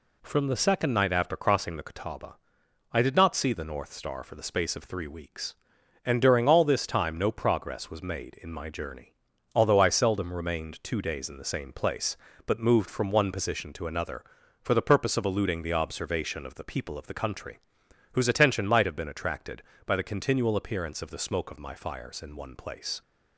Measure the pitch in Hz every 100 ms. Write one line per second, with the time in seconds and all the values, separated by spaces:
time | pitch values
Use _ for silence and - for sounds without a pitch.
0 | _ _ - 147 139 131 - 190 151 110
1 | 98 87 87 - - 101 - 80 - -
2 | 85 71 73 - _ _ _ _ _ 117
3 | 127 131 190 - 135 87 78 73 71 -
4 | 76 65 - 76 - 92 82 87 - 92
5 | 76 80 71 - - - _ _ _ _
6 | - 120 131 120 120 170 151 135 - 113
7 | 82 80 104 - 117 82 71 64 - 80
8 | 90 78 60 - 82 78 78 76 73 64
9 | - _ _ _ _ 120 107 101 92 -
10 | 117 101 87 90 85 82 80 - - 113
11 | 85 73 67 69 67 80 69 - 101 62
12 | - - - - - 113 113 117 95 -
13 | 101 104 101 95 87 78 76 - 85 85
14 | 82 62 - _ _ _ - 117 - 143
15 | 117 - 98 95 95 82 82 82 78 -
16 | 82 82 78 - 67 - - 135 - 73
17 | - - 110 98 - 55 _ _ _ _
18 | _ - 120 - 147 117 101 117 98 76
19 | 76 - 90 73 - - - - - 95
20 | - 101 - 135 117 104 - 101 80 76
21 | 78 78 - 95 - 71 69 69 85 65
22 | 60 - 76 73 69 60 - 62 - -
23 | _ _ _